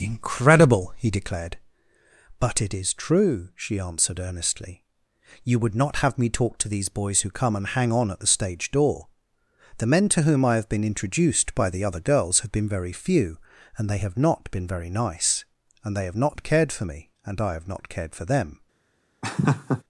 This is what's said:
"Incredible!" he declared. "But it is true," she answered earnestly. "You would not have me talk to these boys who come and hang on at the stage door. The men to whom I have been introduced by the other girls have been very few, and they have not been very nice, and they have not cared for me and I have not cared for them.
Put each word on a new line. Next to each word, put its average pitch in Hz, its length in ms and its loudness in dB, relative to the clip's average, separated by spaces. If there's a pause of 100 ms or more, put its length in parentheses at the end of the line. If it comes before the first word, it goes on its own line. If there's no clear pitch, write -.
"Incredible!" 120 960 6
he 113 140 0
declared. 92 460 -4 (800)
"But 120 220 0
it 104 120 -2
is 95 200 -4
true," 151 600 0
she - 240 -4
answered 90 400 -2
earnestly. 90 640 -6 (600)
"You 120 160 2
would 110 160 0
not 139 220 2
have 139 200 2
me 120 120 2
talk 117 300 0
to - 100 -4
these 101 200 -4
boys 101 320 0
who 98 80 -4
come 113 260 0
and 101 120 -4
hang 123 240 0
on 117 180 2
at 92 100 -8
the 104 80 -4
stage 92 440 -2
door. 131 360 0 (680)
The 110 100 -2
men 180 220 4
to 170 140 2
whom 143 200 4
I 120 120 4
have 113 140 -2
been 107 140 -2
introduced 107 720 0
by 101 140 2
the 92 140 -4
other 90 180 -4
girls 113 400 2
have 107 100 -10
been 107 180 0
very 90 240 -4
few, 107 440 0 (400)
and 107 120 -2
they 101 100 -2
have 101 180 -4
not 151 340 0
been 90 160 -4
very 87 220 -6
nice, 95 560 -2 (380)
and 104 120 -4
they 98 100 -2
have 90 120 -6
not 135 280 -2
cared 156 280 2
for - 140 -6
me 78 220 -12 (180)
and 101 160 -6
I 101 100 -2
have 82 160 -10
not - 220 -10
cared 82 260 -8
for - 80 -10
them. 107 380 -2 (1300)